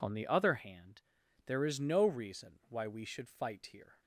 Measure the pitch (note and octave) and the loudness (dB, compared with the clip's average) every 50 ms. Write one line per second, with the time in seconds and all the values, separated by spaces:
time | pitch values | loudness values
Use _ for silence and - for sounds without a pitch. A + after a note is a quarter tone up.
0 | - G2+ G#2 G#2+ A2 - C#3 F#3 G3 G3 D3 - - G2+ F#2 F2+ F2 F#2+ G#2+ - | -2 -2 -2 -4 0 2 2 4 6 4 2 2 -4 -14 -16 -16 -20 -20 -20 -20
1 | _ _ _ _ _ _ _ _ _ - C3 C3+ C#3+ D#3 C#3+ C3+ C#3+ D3 D#3+ F#3+ | _ _ _ _ _ _ _ _ _ -4 0 0 0 0 0 0 0 2 6 6
2 | G#3+ G#3+ D3 B2 A2 G2 F#2 - - G2+ D#2 - _ _ A#2 A#2 A2 G#2+ G#2 A2 | 6 6 4 0 -6 -6 -8 -12 -14 -16 -20 -20 _ _ -4 -4 -4 -4 -4 -6
3 | A2 - - - B2+ - - - C3 A#2 A2 F#2+ - - - G2+ - - - _ | -8 -8 -8 -8 -10 -10 -6 -4 -4 -4 -4 -8 -14 -18 -18 -20 -20 -20 -20 _
4 | _ | _